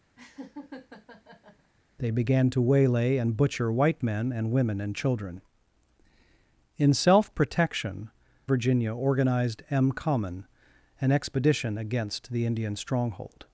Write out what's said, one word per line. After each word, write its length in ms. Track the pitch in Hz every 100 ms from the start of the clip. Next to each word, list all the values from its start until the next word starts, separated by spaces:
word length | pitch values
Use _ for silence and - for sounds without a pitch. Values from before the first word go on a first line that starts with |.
| _ _ 247 - 254 294 285 262 - 226 - 220 - - 208 _ _ _ _ -
They 100 | 120
began 400 | 113 120 131 127
to 100 | 131
waylay 560 | 120 139 135 120 123 135
and 200 | 117 110
butcher 340 | 143 - 117
white 300 | 113 151 156
men 300 | 120 104 120
and 200 | 117 110
women 280 | 127 120 101
and 140 | 101 101
children. 460 | 135 120 98 87 _ _ _ _ _ _ _ _ _ _ _ _ _ -
In 160 | 143
self 400 | 135 - 196 214 -
protection 760 | 147 - 165 - 104 95 110 _ _ _ -
Virginia 460 | 131 120 127 110
organized 680 | 117 135 135 131 123 123 113 -
m 220 | 139 131
common 560 | - 160 135 95 90 - _ _ _ _ _
an 120 | 131
expedition 680 | 139 - 135 139 139 120 104
against 540 | 107 120 104 - -
the 140 | 120 117
Indian 280 | 113 110 101
stronghold. 720 | - 127 120 104 104 _ -